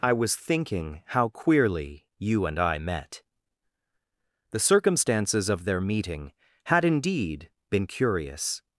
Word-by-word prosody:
"I 125 0 +4
was 115 -3 +1
thinking 95 - -4
how 120 -2 +1
queerly 85 - +1
you 105 -1 0
and 75 -1 -5
I 85 -3 +1
met." 80 -1 -8 1.3
The 110 - -3
circumstances 110 - +4
of 95 -4 -1
their 95 -2 -1
meeting 90 -8 -4 0.3
had 170 +1 +4
indeed 140 - -1 0.2
been 100 -1 0
curious. 85 - -2
100 Hz, 125 wpm, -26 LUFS, 85-125 Hz, 1.3 s, I